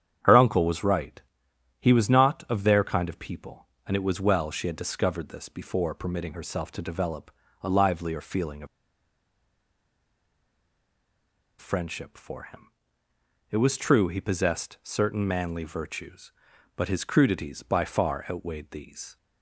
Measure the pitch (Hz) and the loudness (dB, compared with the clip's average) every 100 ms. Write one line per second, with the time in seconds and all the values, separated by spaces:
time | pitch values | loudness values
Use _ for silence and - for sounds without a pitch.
0 | _ _ - 117 123 95 85 85 101 92 | _ _ 8 8 8 4 2 2 2 0
1 | 73 - _ _ _ _ _ _ 123 120 | -2 -16 _ _ _ _ _ _ 4 4
2 | 104 127 131 - - 110 104 101 101 92 | 6 4 4 2 -6 0 4 4 4 -2
3 | 85 - - 82 - - _ _ - 98 | -2 -8 -12 -12 -12 -18 _ _ -4 -2
4 | 95 90 98 92 78 - 90 80 - - | -2 0 2 2 0 -6 -6 -6 -8 -2
5 | 95 85 76 - - - - 95 85 78 | -2 -2 -10 -14 -14 -14 -6 -4 -4 -4
6 | 90 90 82 82 - 95 - - 87 85 | -6 -4 -6 -10 -8 -8 -8 -8 -8 -4
7 | 87 78 - _ _ _ 92 98 98 85 | -4 -4 -12 _ _ _ 0 2 2 0
8 | 85 78 - 95 80 73 71 _ _ _ | -6 -8 -6 -4 -4 -8 -16 _ _ _
9 | _ _ _ _ _ _ _ _ _ _ | _ _ _ _ _ _ _ _ _ _
10 | _ _ _ _ _ _ _ _ _ _ | _ _ _ _ _ _ _ _ _ _
11 | _ _ _ _ _ _ - 92 85 - | _ _ _ _ _ _ -6 -4 -4 -10
12 | - - - 65 - - _ _ _ _ | -14 -18 -14 -14 -14 -20 _ _ _ _
13 | _ _ _ _ _ 107 127 - - 123 | _ _ _ _ _ 0 0 0 4 4
14 | 90 92 - 90 92 82 - - - - | 6 0 -4 0 0 0 -10 -18 -8 -2
15 | 107 107 98 90 87 85 78 85 76 - | 0 0 -2 -2 -4 -6 -8 -8 -8 -10
16 | 85 - - _ _ _ _ - 95 92 | -14 -20 -20 _ _ _ _ -6 -4 -4
17 | - - 135 92 73 69 - 90 85 - | 2 4 4 2 -6 -12 -2 -2 0 0
18 | 85 71 - 87 85 78 73 76 69 - | 0 -2 -6 -8 -8 -10 -10 -14 -14 -18
19 | - - _ _ | -20 -20 _ _